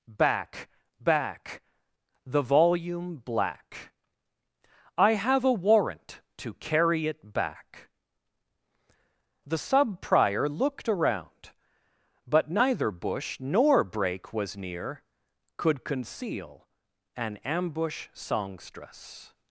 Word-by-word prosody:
Back, 110 -2 0 0.3
back, - - -1 0.6
The 145 +3 +1
volume 175 +5 +2
black! 110 - -5 1.0
I 215 - +7
have 255 +5 +2
a 260 - +5
warrant 215 +1 +2 0.2
to - - -8
carry 160 0 +2
it 155 -9 -7
back." - - -5 1.6
The 160 +3 -2
Sub 235 - +2
Prior 100 +8 +3
looked 260 - -2
around, 125 - -1 0.8
but 155 +3 +3
neither 235 - +2
bush 85 -3 -5
nor 235 - +4
brake 95 -1 -4
was 105 -3 -3
near 90 -3 -8 0.5
could 150 -6 +1
conceal 130 -5 -7 0.5
an 110 -3 -5
ambush 160 +2 -3
songstress. 95 -4 -8
155 Hz, 90 wpm, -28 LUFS, 110-180 Hz, 1.6 s, I